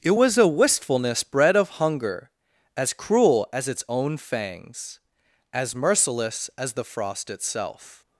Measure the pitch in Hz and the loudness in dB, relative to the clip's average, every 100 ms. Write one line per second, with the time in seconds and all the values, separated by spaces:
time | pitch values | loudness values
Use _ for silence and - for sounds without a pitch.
0 | 165 214 254 214 190 151 277 - - 131 | 2 4 4 6 4 6 2 2 0 0
1 | 123 117 - 139 151 196 190 - 156 151 | 0 -4 -2 4 4 4 0 -2 -2 -2
2 | 110 90 - _ _ _ _ - 131 - | -6 -6 -14 _ _ _ _ -6 -6 -6
3 | - 226 214 117 - 127 135 123 - 123 | 0 4 6 4 0 -6 -6 -8 -6 -4
4 | 139 151 - 117 101 87 - 117 - - | -4 -6 -6 -6 -6 -10 -16 -16 -16 -18
5 | _ _ _ _ _ 127 127 123 156 202 | _ _ _ _ _ -6 -6 -2 0 2
6 | - 120 113 - - - 131 127 117 - | 0 -2 -4 -6 -12 -8 -8 -6 -8 -6
7 | 98 101 - 98 - 113 90 - - - | -6 -8 -10 -8 -8 -6 -8 -10 -20 -20
8 | _ | _